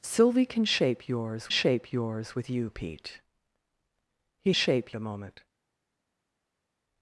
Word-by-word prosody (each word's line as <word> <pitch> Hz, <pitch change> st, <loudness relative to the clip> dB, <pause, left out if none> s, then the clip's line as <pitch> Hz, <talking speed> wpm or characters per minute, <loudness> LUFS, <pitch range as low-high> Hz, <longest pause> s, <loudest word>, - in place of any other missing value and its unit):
Sylvie 245 Hz, +2 st, +4 dB
can 230 Hz, -2 st, 0 dB
shape 130 Hz, -, +2 dB
yours 115 Hz, -2 st, -5 dB
shape 120 Hz, -3 st, +2 dB
yours 110 Hz, -2 st, -5 dB
with 125 Hz, -2 st, -6 dB
you, 120 Hz, -3 st, -3 dB
Pete." 80 Hz, -7 st, -12 dB, 1.2 s
He 190 Hz, -, +2 dB
shape 125 Hz, -10 st, +2 dB
a 110 Hz, -1 st, -8 dB
moment. 100 Hz, -2 st, -11 dB
120 Hz, 110 wpm, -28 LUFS, 110-130 Hz, 1.2 s, Sylvie